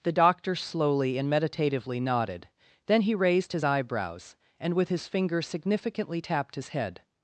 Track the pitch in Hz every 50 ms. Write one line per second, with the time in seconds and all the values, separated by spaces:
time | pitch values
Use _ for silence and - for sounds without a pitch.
0 | - 175 165 170 165 175 180 - - 190 180 - - - - 165 151 147 143 139
1 | 135 131 127 131 135 143 147 151 160 151 - - 151 147 135 127 - 127 123 123
2 | 127 131 127 120 113 101 90 85 - - _ _ _ _ _ _ _ - 208 226
3 | 202 214 226 185 190 180 180 185 185 - - 165 151 143 139 139 131 117 123 110
4 | 95 85 85 90 - - - _ _ _ _ _ - 170 175 180 180 - 185 165
5 | - - - 190 190 175 170 170 151 - - 170 - 190 208 208 - 226 - -
6 | 202 143 170 170 - - 175 147 135 - - 147 127 - - 147 113 95 87 -
7 | _ _ _ _